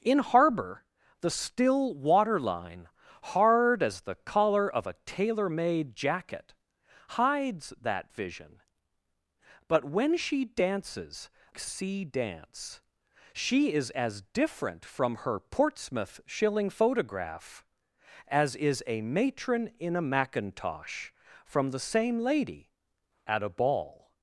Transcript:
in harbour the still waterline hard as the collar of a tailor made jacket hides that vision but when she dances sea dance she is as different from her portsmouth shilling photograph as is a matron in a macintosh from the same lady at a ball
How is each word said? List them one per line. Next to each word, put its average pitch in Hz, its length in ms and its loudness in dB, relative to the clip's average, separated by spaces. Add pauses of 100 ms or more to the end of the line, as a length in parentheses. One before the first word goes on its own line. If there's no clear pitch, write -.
in 262 180 4
harbour 233 640 4 (360)
the 170 80 0
still 262 640 2
waterline 135 920 2 (360)
hard 226 600 4
as 110 180 -2
the 95 140 -6
collar 202 560 2
of 117 160 0
a 90 80 -6 (100)
tailor 214 420 -2
made 160 480 0
jacket - 600 -4 (540)
hides 262 720 0
that 104 320 -4
vision 85 500 -10 (1040)
but 160 180 4
when 240 320 2
she 277 260 -2
dances 185 840 -2 (280)
sea 196 460 -6
dance 113 760 -8 (520)
she 269 400 0
is 139 180 0
as 110 320 -4 (100)
different 110 520 -2
from 123 380 -2
her 110 160 -2
portsmouth - 880 -2
shilling 208 420 -2
photograph 107 960 -2 (640)
as 143 300 0
is 147 320 -2
a 113 120 -2
matron 233 680 -2 (100)
in 170 160 -2
a 175 60 0
macintosh 110 1120 -4 (340)
from 139 240 -2
the 131 100 -6
same 233 400 0
lady 233 520 -2 (540)
at 107 160 0
a 101 80 -2
ball 101 720 -2